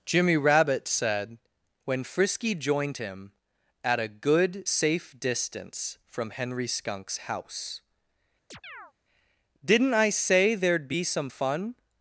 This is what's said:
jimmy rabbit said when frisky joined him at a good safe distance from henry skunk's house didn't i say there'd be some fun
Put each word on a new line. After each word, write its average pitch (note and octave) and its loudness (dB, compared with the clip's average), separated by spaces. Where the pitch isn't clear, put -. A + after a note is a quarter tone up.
jimmy F3 4
rabbit D3 4
said G#2+ -2
when C3 -2
frisky G3+ 0
joined C#3+ -2
him G2 -10
at A#2+ 2
a A2+ -2
good E3 2
safe D#3+ 0
distance - -6
from A2+ -6
henry B2 -4
skunk's - -6
house - -8
didn't A#3 4
i G#3+ 4
say G3 4
there'd F3 2
be E3+ -2
some D3+ -4
fun D#3 -4